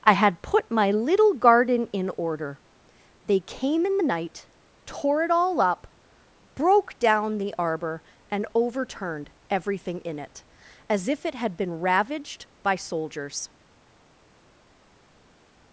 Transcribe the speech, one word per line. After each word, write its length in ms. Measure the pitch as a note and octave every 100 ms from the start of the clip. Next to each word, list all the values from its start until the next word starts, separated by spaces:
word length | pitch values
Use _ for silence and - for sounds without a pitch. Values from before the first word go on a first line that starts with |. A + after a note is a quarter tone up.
I 100 | -
had 280 | F#3 G#3 F3
put 300 | - G#4 -
my 200 | A3+ G3+
little 420 | G#3+ A#3+ G4+ G#4+
garden 540 | C#4 A#3+ A#3 B3 A#3+ A#3
in 160 | G3 F#3 -
order. 420 | E3 D3+ D3 C#3+ _ _ _ _ _ _
They 140 | - G3
came 460 | - - C4+ D#4+
in 120 | F#4+
the 80 | G4
night, 460 | D4+ E3+ E3+ - - _ _ _
tore 380 | - - C#4 D4
it 80 | E4
all 280 | E4+ F4+ E4
up, 280 | F3+ - - _ _ _ _ _ _
broke 440 | - D#4+ G#4 - -
down 380 | A#3 G#3+ G#3+ G#3+
the 180 | G3 -
arbor, 460 | E3+ D#3+ E3 D#3+ - _ _
and 160 | G3+ G#3
overturned 760 | A#3 A#3+ B3 B3 - F#3 D3+ C#3+ _ _
everything 520 | G3 G3+ G3 - E3+
in 180 | - D3
it, 240 | C#3 - _ _ - - -
as 180 | G#3 F#3
if 180 | D4 E4+
it 100 | C4+
had 200 | A#3 E3+
been 240 | F#3 E3
ravaged 680 | F3+ F#3 G#3+ D4+ D4 - - _
by 120 | G3 F#3+
soldiers. 760 | - E3 D#3 D3+ C#3+ - - _ _ _ _ _ _ _ _ _ _ _ _ _ _ _ _ _ _ _ _ _ _